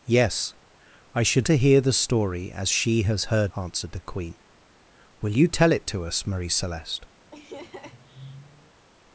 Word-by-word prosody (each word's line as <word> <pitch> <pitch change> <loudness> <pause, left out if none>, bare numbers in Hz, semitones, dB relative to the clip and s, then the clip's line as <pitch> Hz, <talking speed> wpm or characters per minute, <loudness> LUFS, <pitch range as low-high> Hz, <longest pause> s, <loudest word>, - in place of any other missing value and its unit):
"Yes, 120 -5 +1 0.6
I 120 - 0
should 115 +2 +3
to 160 +4 +4
hear 135 +1 +6
the 135 -1 +1
story 100 -5 0
as 95 -1 -3
she 115 +2 +2
has 100 -2 -1
heard," 105 -4 0
answered 90 -4 -6
the - - -11
Queen. 85 -3 -10 0.8
"Will 105 +1 -4
you 160 +6 +6
tell 165 -1 +4
it 150 - -1
to 95 -5 -4
us, 85 - -2
Marie 90 -3 -5
Celeste?" 85 -2 -3
105 Hz, 145 wpm, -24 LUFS, 90-125 Hz, 0.8 s, hear